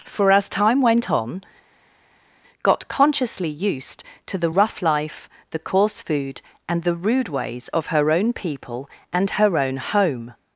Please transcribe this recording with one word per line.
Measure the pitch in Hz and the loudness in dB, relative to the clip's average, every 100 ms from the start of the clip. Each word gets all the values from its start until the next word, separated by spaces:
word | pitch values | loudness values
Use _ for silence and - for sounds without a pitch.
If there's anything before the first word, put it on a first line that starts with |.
For | - - 196 | -12 0 4
as | 196 - | 4 2
time | - 208 262 | 0 2 4
went | 254 233 - | 4 2 2
on, | 143 113 185 - _ _ _ _ _ _ _ _ _ _ _ | -2 -2 -10 -14 _ _ _ _ _ _ _ _ _ _ _
got | - - - | 0 0 -2
consciously | - 294 285 247 - 165 | 2 2 4 -2 -2 -4
used | 147 196 135 - - - - - | -2 -2 -2 -6 -10 -14 -16 -8
to | 185 | -2
the | 165 | 0
rough | 165 214 - | 2 2 2
life, | 170 151 151 - - - _ | 0 0 -2 -10 -20 -20 _
the | 160 | -10
coarse | - 185 208 - | 0 2 2 -2
food | - 147 135 139 _ _ - | -2 -2 -2 -10 _ _ -4
and | 170 | -2
the | 170 170 | 0 -2
rude | 190 262 233 | 0 0 -2
ways | 139 117 120 - | -4 -4 -8 -4
of | 160 - | -4 0
her | 160 147 | 0 2
own | 165 226 | 2 0
people | - 175 143 - 120 143 - _ | -2 -6 -6 -8 -10 -10 -18 _
and | 180 196 | -2 0
her | - 214 165 | 2 2 2
own | 135 131 | 0 -2
home. | - 208 190 123 117 - _ | -2 2 2 -2 -10 -16 _